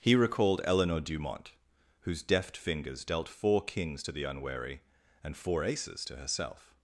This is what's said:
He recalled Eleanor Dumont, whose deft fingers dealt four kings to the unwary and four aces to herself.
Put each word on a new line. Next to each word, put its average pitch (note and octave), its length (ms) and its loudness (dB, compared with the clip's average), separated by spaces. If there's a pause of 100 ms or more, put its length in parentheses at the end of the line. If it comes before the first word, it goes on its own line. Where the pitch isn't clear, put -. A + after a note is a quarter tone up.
He A#2+ 140 6
recalled A2+ 480 4
Eleanor F2 360 4
Dumont, D2+ 520 -6 (500)
whose E2+ 220 -4
deft F#2 320 2
fingers D2 480 -6
dealt E2 240 -2
four G#2 320 4
kings D#2+ 420 -4
to - 100 -8
the C#2+ 140 -6
unwary C2+ 580 -8 (400)
and D#2 120 -8
four E2 300 0
aces B2+ 400 -6
to - 140 -10
herself. - 560 -6 (100)